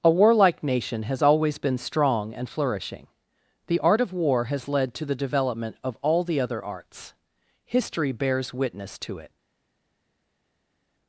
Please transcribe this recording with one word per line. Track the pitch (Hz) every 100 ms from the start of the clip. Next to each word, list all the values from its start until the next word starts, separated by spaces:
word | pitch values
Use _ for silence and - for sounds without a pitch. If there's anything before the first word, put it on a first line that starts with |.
A | 165
warlike | 170 214 226 190 -
nation | 143 127 - 113
has | 107 131
always | 143 156 156 147
been | 139 127
strong | - 160 143 117 107
and | 113 127
flourishing. | - 139 101 - 85 71 _ _ _ _ _ -
The | 170
art | 160 214
of | 226
war | 185 160 127
has | 117 139 -
led | 143 131
to | -
the | 143
development | 131 135 139 131 113 113 -
of | 131 113
all | 147 165
the | 175 151
other | 123 113
arts. | 98 92 - - - _ _ _ _ _
History | _ 247 - - 143
bears | 117 135 131 127
witness | 127 135 95 98 -
to | - 90
it. | 76 _ _ _ _ _ _ _ _ _ _ _ _ _ _ _ _ _